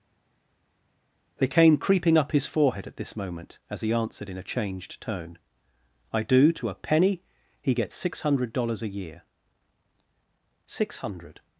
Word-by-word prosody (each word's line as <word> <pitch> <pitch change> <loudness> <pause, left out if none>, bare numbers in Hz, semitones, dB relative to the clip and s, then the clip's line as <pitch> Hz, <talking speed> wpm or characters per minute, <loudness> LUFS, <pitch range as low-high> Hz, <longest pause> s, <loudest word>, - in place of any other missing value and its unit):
They 130 - +2
came 160 +1 +7
creeping 170 -4 +4
up 150 0 +1
his 145 -3 +3
forehead 135 - +1
at - - -12
this - - -9
moment, 90 -5 -8
as - - -6
he 110 0 -1
answered 115 -3 -2
in 95 -1 -8
a - - -8
changed 95 -4 -5
tone: 90 -7 -7 0.7
"I 110 0 0
do, 130 +7 +6
to - - -4
a - - -4
penny; 180 +4 +2 0.4
he 130 -4 +2
gets 115 -5 -2
six 180 -1 -4
hundred 135 -6 0
dollars 115 -3 -1
a 110 - -2
year."" 90 -5 -9 1.4
Six - - -3
hundred 90 -4 -9
115 Hz, 155 wpm, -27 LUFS, 100-150 Hz, 1.4 s, came